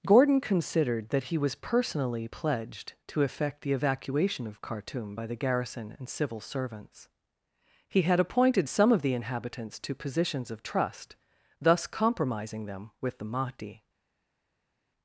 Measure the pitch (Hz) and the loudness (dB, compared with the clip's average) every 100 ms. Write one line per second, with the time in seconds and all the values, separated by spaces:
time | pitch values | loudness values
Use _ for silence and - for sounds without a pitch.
0 | 160 214 277 269 - 185 - 170 135 117 | 8 8 8 4 2 0 2 0 0 -2
1 | 107 139 - 165 143 - - 240 - 151 | 0 -2 0 -2 -2 -4 -2 0 0 -2
2 | 127 117 113 - 156 120 113 113 - - | -2 -2 -6 -4 -2 -2 -4 -12 -16 -18
3 | - 151 139 - 147 - 139 135 139 135 | -6 0 0 0 -4 -2 -2 0 2 0
4 | - 139 190 - 113 104 - 110 - 127 | -2 0 0 -2 -6 -8 -8 -8 -6 -8
5 | 104 104 113 117 135 123 123 - 107 113 | -6 -8 -6 -4 0 0 -2 -8 -10 -10
6 | 127 - 151 113 - 135 127 107 - - | -12 -4 -4 -4 -6 -6 -6 -8 -14 -20
7 | - _ _ _ _ _ _ _ _ 196 | -20 _ _ _ _ _ _ _ _ 2
8 | 165 180 180 - 254 233 139 - 214 208 | 4 4 4 4 4 4 0 4 4 6
9 | 135 123 113 123 120 - 110 - - 135 | 2 0 -2 -6 -6 -8 -10 -8 -8 -6
10 | 143 127 123 135 123 110 - 196 104 - | -4 -2 -2 -2 -6 -10 -4 -2 -2 -4
11 | - - _ _ _ _ 165 170 - - | -20 -20 _ _ _ _ 4 4 2 0
12 | 214 233 135 110 107 110 104 95 104 _ | 0 2 -2 -2 -6 -6 -6 -8 -10 _
13 | 127 - 110 123 127 - 107 104 _ _ | -6 -4 -6 -4 -4 -6 -14 -14 _ _
14 | _ _ _ _ _ _ _ _ _ _ | _ _ _ _ _ _ _ _ _ _